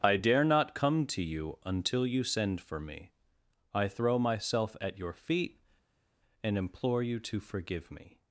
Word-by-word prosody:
"I 100 Hz, -1 st, +7 dB
dare 120 Hz, +9 st, +5 dB
not 150 Hz, -1 st, +5 dB
come 145 Hz, +2 st, +3 dB
to 95 Hz, -, -2 dB
you 80 Hz, -1 st, -5 dB
until 95 Hz, +7 st, +1 dB
you 125 Hz, +1 st, +1 dB
send 105 Hz, -7 st, 0 dB
for 80 Hz, -3 st, -8 dB
me. 75 Hz, 0 st, -12 dB, 0.6 s
I 100 Hz, 0 st, +2 dB
throw 120 Hz, +5 st, +2 dB
myself 110 Hz, -1 st, +1 dB
at 95 Hz, 0 st, -5 dB
your 90 Hz, -2 st, -6 dB
feet, 170 Hz, -, -2 dB, 0.8 s
and 105 Hz, -2 st, 0 dB
implore 110 Hz, +7 st, -1 dB
you 120 Hz, -1 st, -2 dB
to 110 Hz, -1 st, -4 dB
forgive 95 Hz, -5 st, -7 dB
me. -, -, -18 dB
110 Hz, 165 wpm, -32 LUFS, 95-125 Hz, 0.8 s, I